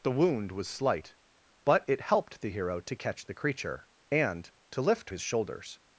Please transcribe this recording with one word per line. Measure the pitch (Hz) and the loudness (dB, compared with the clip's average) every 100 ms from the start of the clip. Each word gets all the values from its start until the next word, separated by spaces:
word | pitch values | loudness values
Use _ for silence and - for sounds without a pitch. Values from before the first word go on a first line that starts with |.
The | 135 127 | 2 4
wound | 175 123 101 | 4 4 -2
was | 92 101 | -6 -6
slight, | - 135 87 - - _ _ _ _ | 0 0 0 -4 -20 _ _ _ _
but | - 170 - | 4 4 4
it | 135 | 0
helped | - 214 - - | 4 2 2 -8
the | 110 | -6
hero | 98 90 87 | -4 -2 -4
to | - | -6
catch | 123 117 - | -6 -4 -6
the | - 98 | -10 -4
creature, | 147 135 87 65 - _ _ | -4 -2 -8 -8 -12 _ _
and | 151 127 85 - _ _ | 0 2 -2 -10 _ _
to | - | -2
lift | 147 226 - | 2 0 -2
his | 92 | -10
shoulders. | - 117 98 - - - _ | -2 -2 -2 -8 -14 -18 _